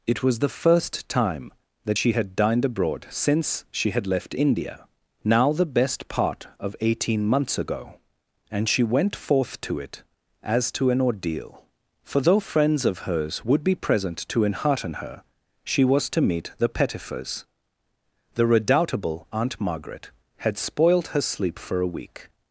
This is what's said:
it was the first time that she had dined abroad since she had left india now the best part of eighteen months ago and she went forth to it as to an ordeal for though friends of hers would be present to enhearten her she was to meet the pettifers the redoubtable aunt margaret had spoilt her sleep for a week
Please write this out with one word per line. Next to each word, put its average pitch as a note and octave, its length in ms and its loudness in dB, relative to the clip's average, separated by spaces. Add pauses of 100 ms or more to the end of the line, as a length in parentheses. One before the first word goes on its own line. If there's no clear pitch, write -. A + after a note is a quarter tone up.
it A#2 160 0
was B2 160 2
the C3+ 100 0
first - 580 2
time F2 440 0 (340)
that G#2+ 140 0
she A#2 160 2
had G2+ 240 -2
dined A#2 300 2
abroad F#2 440 -2
since - 640 -2
she - 200 -2
had G2 160 -2
left F#2 280 -2
india A#2 500 0 (400)
now A#2 280 4
the E3 120 0
best C3 420 -2
part - 400 -2 (120)
of G2+ 220 -6
eighteen A2+ 440 0
months C3 320 0
ago C#2 380 -6 (560)
and G#2+ 180 -2
she - 140 2
went C3+ 320 2
forth - 460 0
to D2+ 180 -4
it - 240 -12 (400)
as A#2+ 300 0
to C3 180 2
an B2+ 100 0
ordeal F2 600 -4 (400)
for - 180 0
though F3 180 6
friends D3+ 460 2
of G2 220 0
hers D#2+ 360 -2
would D3 200 2
be F#3 120 2
present F#2+ 540 -2
to A2+ 160 2
enhearten G#2 500 0
her - 280 -10 (420)
she - 180 2
was C3+ 260 2
to E3+ 120 0
meet F2 380 0
the A#2 100 2
pettifers - 760 -4 (880)
the A#2 120 4
redoubtable A2 840 2
aunt A2+ 260 -4
margaret D#2+ 520 -6 (260)
had G#2+ 200 0
spoilt F3 520 2
her D3 120 0
sleep - 380 -2
for F#2 220 -2
a F2+ 60 2
week D#2+ 420 -8 (220)